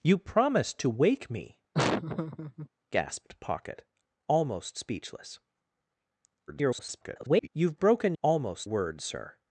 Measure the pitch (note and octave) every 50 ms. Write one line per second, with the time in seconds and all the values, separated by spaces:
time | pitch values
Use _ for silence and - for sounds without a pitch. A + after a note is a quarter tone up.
0 | - D#3 G3 F#3 _ - - G#3+ B3 D4 C#4 G3 A#2+ - - - - C3 A2+ A#2
1 | D3 G3+ C4+ - - - A#2 G#2 B1 A1 - _ _ _ _ D#3 - - - -
2 | - D#3 - - D#3+ D#3 C3+ - D#3 D3+ _ - D3+ - _ _ _ _ - G2
3 | D2+ C2+ - - _ _ - _ - - E2 D#2+ _ - - - _ _ _ _
4 | _ _ _ _ _ - D3+ D#3+ D#3+ C3+ G#2 F2 - - _ - - - A2+ -
5 | - - - - - - - - _ _ _ _ _ _ _ _ _ _ _ _
6 | _ _ _ _ _ _ _ _ _ - - C#3+ C#3+ C3+ A#2+ - - - - _
7 | _ - - - - B2 D#3 G#3+ - - _ D3+ E3+ F3 D#3 _ - G3+ A#3 A#3
8 | - G3 E3+ - - D3+ E3 D#3+ C3 G2+ E2+ - - G2+ A2 G#2 F#2 E2 D#2+ -
9 | - - - B1 - - - _ _ _